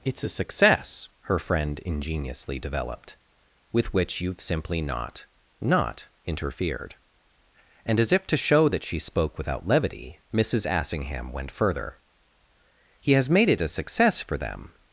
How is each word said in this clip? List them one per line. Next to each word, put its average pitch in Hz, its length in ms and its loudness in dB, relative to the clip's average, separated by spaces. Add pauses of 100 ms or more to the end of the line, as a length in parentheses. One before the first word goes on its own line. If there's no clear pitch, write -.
"It's - 200 -2
a 110 60 0
success," - 800 2 (140)
her 92 160 0
friend 76 420 0
ingeniously 73 760 -4
developed, 64 580 -8 (560)
"with 117 200 0
which 90 280 0
you've 90 200 -4
simply 82 400 -2
not 64 440 -6 (340)
not - 480 -2 (180)
interfered." 76 720 -4 (920)
And 110 140 2
as 113 140 4
if - 140 2
to 151 100 2
show 151 320 4
that 92 160 -2
she - 140 -4
spoke - 380 -2
without 71 300 -6
levity 92 540 0 (100)
Missus 110 340 2
Assingham 69 680 -4
went 67 180 -8
further. 73 480 -2 (1000)
"He 143 120 0
has 135 160 4
made 196 200 4
it 107 120 4
a - 60 2
success - 540 2
for - 160 -4
THEM 62 360 -8 (200)